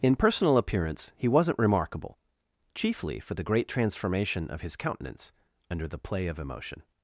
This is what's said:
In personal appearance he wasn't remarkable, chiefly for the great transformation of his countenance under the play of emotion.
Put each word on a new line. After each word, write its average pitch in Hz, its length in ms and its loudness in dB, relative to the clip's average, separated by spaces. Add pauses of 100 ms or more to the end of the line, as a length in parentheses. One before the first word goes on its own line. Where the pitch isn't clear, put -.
In 131 140 6
personal 156 420 4
appearance 87 560 -2
he - 140 -2
wasn't 160 300 4
remarkable, 98 600 2 (560)
chiefly 80 460 -2
for - 140 -8
the 90 100 -4
great 113 240 2
transformation 98 840 0
of 80 120 -8
his 85 160 -6
countenance - 560 -8 (360)
under 80 180 -2
the 78 100 -8
play 92 280 -4
of 80 140 -4
emotion. 67 440 -10 (200)